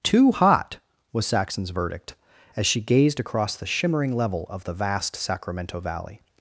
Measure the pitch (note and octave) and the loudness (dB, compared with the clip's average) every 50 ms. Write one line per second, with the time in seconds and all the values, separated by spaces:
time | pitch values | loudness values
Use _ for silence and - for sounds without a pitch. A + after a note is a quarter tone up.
0 | - - - A#3 C4+ C4+ A3 - F3+ G3 E3+ - - - - - _ _ _ _ | 0 4 6 6 6 6 6 6 6 6 6 4 0 -6 -14 -20 _ _ _ _
1 | _ _ - A2+ G#2 - A#2 G2+ F#2+ - - - F#2+ F2+ F2 F#2 F2 E2+ E2+ - | _ _ -2 -2 0 2 0 0 0 -2 -4 -6 -6 -4 -2 -2 -2 -4 -4 -8
2 | _ - - _ _ _ _ _ _ _ _ - G#2 - - A#2 A2 - B2 C3 | _ -16 -20 _ _ _ _ _ _ _ _ -2 -2 0 0 -2 2 4 4 6
3 | C#3+ D3+ C#3+ - A#2+ - - A2+ G#2+ G2 - - - - - - - F3 D#3+ D3+ | 6 4 2 -2 -6 -4 -2 -2 -2 -2 -4 -8 -8 -6 -4 -2 0 0 0 0
4 | C#3+ C3+ B2 A#2+ A#2+ G#2+ F#2 E2+ - - F#2+ F#2 - - E2+ F2+ G#2 G2 G2+ G2 | 0 0 0 0 0 0 -2 -4 -6 -6 -10 -8 -8 -8 -4 -2 -2 -2 0 -2
5 | - - - - - - F#2+ F2+ - - F2+ F2+ F2 F2 - F2 F#2 F2 E2 E2+ | -4 -6 -8 -8 -6 -6 -6 -6 -6 -8 -6 -6 -8 -8 -8 -8 -6 -6 -6 -6
6 | E2+ - - - _ _ _ _ | -10 -12 -16 -20 _ _ _ _